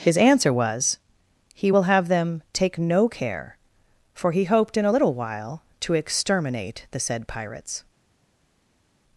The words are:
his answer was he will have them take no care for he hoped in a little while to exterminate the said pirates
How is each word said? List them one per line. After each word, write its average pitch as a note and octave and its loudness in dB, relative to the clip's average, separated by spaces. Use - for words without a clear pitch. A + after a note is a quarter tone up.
his E3 2
answer A#3+ 6
was A#2+ -2
he G3 0
will F#3+ 4
have F#3 2
them E3+ 0
take F#3+ -2
no E3+ 2
care F#2 -8
for - -2
he F#3 0
hoped A3 0
in G#3+ 0
a G#3 2
little A3 2
while A2+ -8
to - -2
exterminate C#3+ -2
the E3+ -8
said A#2 -6
pirates - -12